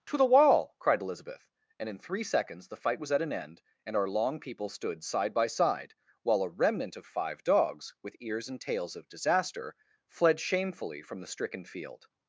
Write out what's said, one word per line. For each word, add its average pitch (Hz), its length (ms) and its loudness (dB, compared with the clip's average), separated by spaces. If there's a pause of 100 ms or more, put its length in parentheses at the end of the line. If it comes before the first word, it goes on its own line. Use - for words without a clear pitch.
"To - 120 -4
the 262 80 8
wall!" 254 540 6
cried 113 220 4
Elizabeth; 87 480 -8 (300)
and 110 100 -6
in 101 80 -10
three 202 260 -6
seconds 98 440 -2
the - 80 -12
fight 123 260 -2
was 147 120 -4
at 143 100 2
an 156 100 -4
end, 82 300 -8 (240)
and 110 100 -6
our 98 120 2
long 117 320 -2
people 104 280 -8
stood 85 340 -6
side 107 320 -2
by 117 120 2
side, 113 480 -2 (280)
while 107 200 2
a 90 80 -2
remnant 127 480 -2
of 92 80 -16
five 80 380 -6
dogs, 101 580 2
with 101 180 -10
ears 117 300 -6
and 131 100 -10
tails 98 360 -4
of 82 120 -14
disaster, 85 680 -2 (320)
fled 160 340 2
shamefully 143 640 -4
from 95 200 -12
the 90 40 -10
stricken 101 380 -6
field. 73 440 -12 (220)